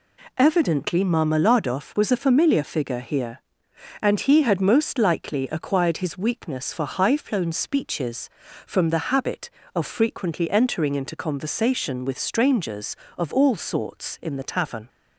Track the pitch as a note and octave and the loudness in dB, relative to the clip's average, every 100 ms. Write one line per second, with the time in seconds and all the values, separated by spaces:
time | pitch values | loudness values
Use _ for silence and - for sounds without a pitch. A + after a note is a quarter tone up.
0 | _ _ - - D4 - - D3+ - F3 | _ _ -14 4 4 4 2 0 0 0
1 | F#3+ E3 D#3 D#3 F#3 A#3+ C3+ C3 - - | 2 2 2 4 4 4 2 -6 -4 -2
2 | G#3+ B3 C#4 B3+ E4+ F3+ - D#3+ C#3 B2 | 0 2 4 4 4 2 0 -4 -2 -4
3 | B2+ C#3+ A#2 A#2+ _ _ _ _ - - | -2 -2 -2 -8 _ _ _ _ -20 0
4 | G#3 G3+ - D4+ C4 F#3+ F#3+ C4 - - | 0 2 4 4 6 2 4 4 2 0
5 | G3+ D3 - C#3+ C3+ E3+ - F#3+ F3 D#3 | 2 0 -2 -4 -4 -6 -2 0 2 0
6 | D#3+ - G#3+ - - C3 - - D3 - | -4 -2 -4 -4 -6 -6 -6 -6 -6 0
7 | G3 D4 - G3+ E3+ D#3+ - C#4 - - | 2 0 -2 -2 -2 -4 -2 -4 -4 -6
8 | B2 A#2 - _ - - - F#3+ E3 D#3+ | -6 -6 -16 _ -20 -20 -4 0 2 0
9 | - C4+ - F#2+ - _ - F3+ D3+ - | 0 -2 -2 -8 -14 _ -6 -6 -6 0
10 | A3+ - F3 - E3 G#3 B3 - D3 C#3+ | -2 0 -6 -4 0 2 0 0 -2 -2
11 | C#3 - E3 C#3+ D3+ - A#3 B3+ - B2+ | -6 -6 -6 -4 -6 -2 -2 -2 -4 -4
12 | B2+ B2+ - - C4+ B3 C#3 G#2 G2+ - | -4 -4 -4 0 2 2 -2 -8 -10 -12
13 | - - D#3+ C4 C#4+ G#3 - C#3 G#2+ - | -16 -6 -2 2 2 2 -4 -4 -4 -10
14 | - - E3+ C#3 - F3+ E3 A2+ A2+ _ | -14 -8 -6 -6 -6 -4 -4 -6 -12 _
15 | _ | _